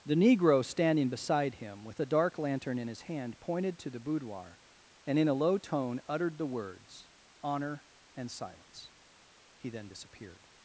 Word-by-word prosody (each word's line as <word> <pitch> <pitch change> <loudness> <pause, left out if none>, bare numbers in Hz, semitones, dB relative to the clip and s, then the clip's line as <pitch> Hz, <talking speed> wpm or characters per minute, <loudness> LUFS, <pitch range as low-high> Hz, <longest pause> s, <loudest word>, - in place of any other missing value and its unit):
The 150 - +1
Negro 170 - +7
standing 155 -4 +3
beside 140 +1 0
him 105 -2 -13
with 110 +7 -13
a 155 - +1
dark 160 +5 +2
lantern 135 -4 -2
in 120 -1 -5
his 115 -2 -10
hand 130 -9 -8
pointed 175 +1 -3
to 145 - -8
the 120 -2 -10
boudoir 110 - -6 0.5
and 140 +2 +2
in 155 0 +5
a 140 - +4
low 165 +8 +3
tone 130 -9 -3
uttered 155 +2 -2
the 160 - -2
words: 105 - -9 0.3
"Honor 145 0 -4 0.3
and 125 -2 -8
silence." - - -13 0.6
He 125 - -10
then 110 -3 -11
disappeared. 95 -1 -16
145 Hz, 170 wpm, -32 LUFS, 120-155 Hz, 0.6 s, Negro